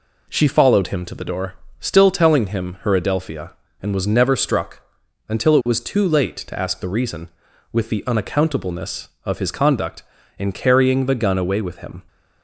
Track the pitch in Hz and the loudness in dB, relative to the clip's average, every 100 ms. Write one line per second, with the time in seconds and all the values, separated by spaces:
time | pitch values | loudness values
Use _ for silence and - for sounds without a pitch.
0 | _ _ _ - 147 - 135 107 95 90 | _ _ _ 0 2 6 6 4 2 -4
1 | 87 - - 90 95 - - - - 196 | -6 -8 -8 -6 -8 -10 -20 -12 2 4
2 | 196 - 165 151 101 98 90 90 107 95 | 4 4 4 4 2 -4 -6 -4 0 2
3 | 92 95 - 78 78 _ _ _ 104 95 | 2 -2 -4 -10 -10 _ _ _ -4 -2
4 | 95 113 127 131 - 101 - - _ _ | 0 2 2 2 0 -2 -4 -14 _ _
5 | _ _ - 107 160 151 120 117 - 202 | _ _ -6 0 2 2 2 -2 -2 0
6 | 196 151 98 - - - 92 - 92 101 | 2 2 0 -6 -10 -6 -6 -6 -4 -4
7 | 127 80 82 _ _ _ _ 117 - 107 | -4 -8 -12 _ _ _ _ -4 -2 -4
8 | - 113 - 143 156 107 92 87 92 - | -2 -4 -2 0 0 -2 -6 -6 -8 -12
9 | - _ - 92 92 - 147 123 82 - | -16 _ -6 -4 -4 0 0 0 -4 -8
10 | _ _ _ - 98 - 127 127 131 131 | _ _ _ -6 -6 -2 2 4 4 2
11 | 131 127 104 95 90 101 95 - - 95 | 0 0 0 0 0 -2 -4 -10 -14 -14
12 | _ _ _ _ | _ _ _ _